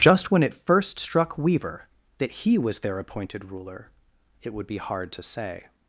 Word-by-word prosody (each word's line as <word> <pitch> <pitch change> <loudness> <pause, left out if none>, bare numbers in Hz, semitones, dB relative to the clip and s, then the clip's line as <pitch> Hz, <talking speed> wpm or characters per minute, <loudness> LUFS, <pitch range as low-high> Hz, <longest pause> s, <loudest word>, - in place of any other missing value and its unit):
Just 185 +2 +8
when 185 -4 +6
it 135 - +2
first 190 +2 +3
struck 165 0 +2
Weaver 160 0 -1 0.3
that - - -2
he 225 +2 +2
was 110 - 0
their 100 -2 -4
appointed 95 -1 -10
ruler 95 -1 -14 0.5
it 120 - -9
would 105 -2 -8
be 105 - -7
hard 90 -2 -7
to - - -9
say. - - -5
115 Hz, 185 wpm, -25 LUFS, -, 0.5 s, Just